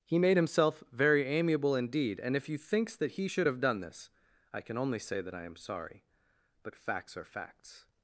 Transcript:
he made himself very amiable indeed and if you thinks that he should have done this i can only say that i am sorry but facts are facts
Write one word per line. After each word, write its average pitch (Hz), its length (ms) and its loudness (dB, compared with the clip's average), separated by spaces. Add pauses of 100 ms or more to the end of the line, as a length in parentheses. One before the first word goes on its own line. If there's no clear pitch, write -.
he 165 140 2
made 185 180 6
himself 156 540 2
very 143 340 4
amiable 147 500 2
indeed 123 440 -2
and 123 160 -2
if 139 140 -4
you 151 80 -6
thinks 220 380 -2
that 151 160 -2
he 190 160 -4
should 180 220 0
have 127 160 0
done 120 200 0
this - 280 -14 (440)
i 107 80 -8
can 113 160 -10
only 127 220 -2
say 101 220 -6
that 90 140 -8
i 85 100 -10
am 82 120 -12
sorry - 480 -10 (580)
but 110 120 -12
facts - 420 -8
are 82 80 -12
facts - 640 -14 (160)